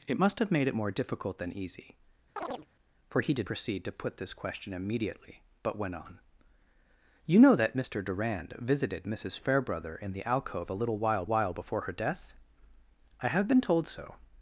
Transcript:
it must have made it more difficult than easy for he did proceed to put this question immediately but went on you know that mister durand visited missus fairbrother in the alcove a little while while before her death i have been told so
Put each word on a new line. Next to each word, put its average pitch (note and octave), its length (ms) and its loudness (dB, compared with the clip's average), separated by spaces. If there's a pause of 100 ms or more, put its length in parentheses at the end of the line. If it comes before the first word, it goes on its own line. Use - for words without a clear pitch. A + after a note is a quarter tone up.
it C3 120 0
must G3 200 4
have G#3+ 120 2
made C#3+ 160 4
it B2+ 80 0
more G#2+ 160 0
difficult - 480 -4
than F2 140 -4
easy - 460 -10 (1120)
for C3 120 0
he D3 120 0
did A#2 160 -2
proceed G2+ 400 -4
to G#2 60 -4
put - 260 -8
this - 160 -8
question - 400 -8
immediately G2 720 -6 (180)
but G#2 160 -4
went F#2+ 180 -4
on E2 240 -14 (1080)
you E3+ 120 8
know C4 160 12
that A2+ 200 2
mister B2 260 -2
durand G2 560 -4
visited A#2+ 480 -2
missus G#2 320 -6
fairbrother F2+ 600 -2
in G2 160 -8
the F#2+ 140 -8
alcove G#2+ 440 -4
a G2 80 -4
little A2+ 180 -2
while G#2 300 0
while G#2 300 0
before - 280 -6
her - 100 -6
death A#2 420 -6 (880)
i B2+ 60 0
have F#3 200 0
been B3+ 140 6
told E3 260 2
so - 280 -12 (240)